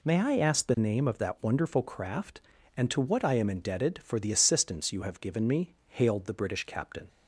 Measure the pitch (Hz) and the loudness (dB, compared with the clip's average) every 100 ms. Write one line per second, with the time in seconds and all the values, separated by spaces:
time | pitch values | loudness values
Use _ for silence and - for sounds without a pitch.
0 | 156 175 247 262 156 147 - 139 107 113 | 2 2 2 4 4 2 2 2 4 2
1 | 139 104 92 - 110 135 160 - - - | 0 0 -4 -2 0 2 2 0 -2 -8
2 | 95 135 - - _ - _ - 127 - | -6 -6 -8 -16 _ -20 _ -4 -2 0
3 | 131 240 175 123 104 95 98 92 143 180 | 0 0 2 2 2 0 -4 -2 -2 -4
4 | - 113 104 101 - 165 - 82 - 98 | -4 -4 0 2 4 4 0 -4 -6 -4
5 | 92 90 98 98 113 151 175 _ _ - | -6 -6 -6 -2 0 0 -2 _ _ 0
6 | 120 104 92 101 98 101 - - - - | 2 2 -4 -4 -4 -4 -6 -8 -8 -12
7 | 90 _ | -14 _